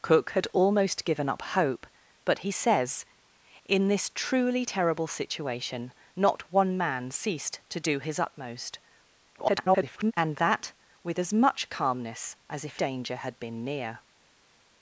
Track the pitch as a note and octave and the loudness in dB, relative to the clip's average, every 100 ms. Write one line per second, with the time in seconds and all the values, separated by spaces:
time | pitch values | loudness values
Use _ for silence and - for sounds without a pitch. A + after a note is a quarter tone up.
0 | - D#3+ - G3 - - F#3+ G#3 G3 - | 6 4 4 -2 0 4 4 4 2 0
1 | - D3 C#3 - - F#3+ D3+ C3 - _ | -2 0 0 -2 -2 2 2 0 -10 _
2 | _ _ - - G3 - A#3+ F3 B2+ - | _ _ -2 0 -2 0 2 2 2 -2
3 | - _ _ _ _ - - G3 G3 G3+ | -6 _ _ _ _ -20 0 2 4 2
4 | - - - C4 B3 B3+ B3 G3 E3+ D#3+ | 0 -4 0 2 2 0 -2 0 0 0
5 | D#3+ - - - C#3+ B2 - B2 B2+ - | -4 -4 -6 -4 -4 -4 -6 -6 -10 -14
6 | - - G3 - - F#3+ F#3+ F#3 E3 B2+ | -14 2 2 2 0 2 4 2 0 -2
7 | B2+ - A3+ D#3 - - _ E3 D#3+ C#3+ | -4 -4 -2 -2 -6 -8 _ -4 0 0
8 | C#3+ D3 A2+ - B2+ B2 - - _ _ | -2 -2 -4 -4 -12 -10 -10 -12 _ _
9 | _ _ _ - - G3 F#3+ F#3+ C#3+ - | _ _ _ -4 0 0 4 4 2 -2
10 | A3 F3 E3 D3 E3+ A3+ - _ _ _ | -2 0 0 2 0 0 -4 _ _ _
11 | F3+ E3+ F3 G#3+ C4 - - - C#3+ B2+ | -4 -2 0 4 4 2 -8 0 0 0
12 | A#2 A2+ - - - D3 C#3+ - D3+ C3 | -4 -8 -12 -12 -12 -10 -10 -4 -2 -2
13 | A#2+ B2 C3 A#2 A#2 A2+ B2 C#3+ A#2 A#2 | -6 -6 -8 -8 -8 -6 -6 -4 -6 -10
14 | _ _ _ _ _ _ _ _ | _ _ _ _ _ _ _ _